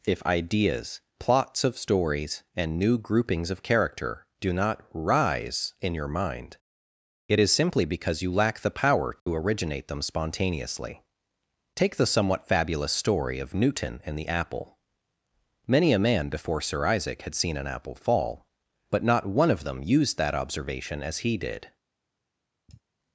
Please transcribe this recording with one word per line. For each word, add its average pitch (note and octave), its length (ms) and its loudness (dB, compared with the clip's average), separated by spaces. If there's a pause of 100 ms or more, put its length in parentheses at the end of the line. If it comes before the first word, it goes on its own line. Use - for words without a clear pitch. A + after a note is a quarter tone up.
If F#2+ 200 0
ideas, F2+ 760 2 (180)
plots - 440 2
of B2 140 0
stories, D2+ 680 0 (120)
and E2 240 0
new A2+ 180 4
groupings G2+ 540 0
of F#2 100 -6
character F2 640 0 (140)
do F#2+ 120 0
not G2 300 0 (120)
"rise" D#2+ 880 -2
in F2+ 140 -2
your D2+ 140 -4
mind, C#2+ 500 -4 (680)
it G#2 120 4
is G#2 160 6
simply D3 300 2
because E2 400 -2
you F2+ 100 0
lack G#2+ 280 0
the - 180 -4
power B2+ 360 2
to E2+ 200 -4
originate D#2+ 540 -2
them D2 120 -6
spontaneously. D#2+ 1000 -4 (720)
Take G3 220 0
the C3 100 4
somewhat G2 400 2
fabulous D#2+ 460 0
story C2+ 480 0
of C2 120 -8
Newton F#2 520 -2
and D2+ 120 -6
the D#2 120 -6
apple. E2 480 -6 (920)
Many D3+ 240 4
a G#2 80 4
man G2 300 2
before D#2 320 -2
Sir C#2+ 240 -2
Isaac E2+ 380 -2
had - 120 -10
seen E2 220 -2
an C#2 100 -6
apple C2 280 -8
fall, - 520 -2 (440)
but G2 120 0
not A#2 240 2
one C3+ 240 4
of D2+ 140 -2
them C2+ 180 -6
used B2+ 340 2
that D2 180 0
observation C#2 680 -6
as D#2 160 -6
he A#2 180 -2
did. A#1 340 -8 (1400)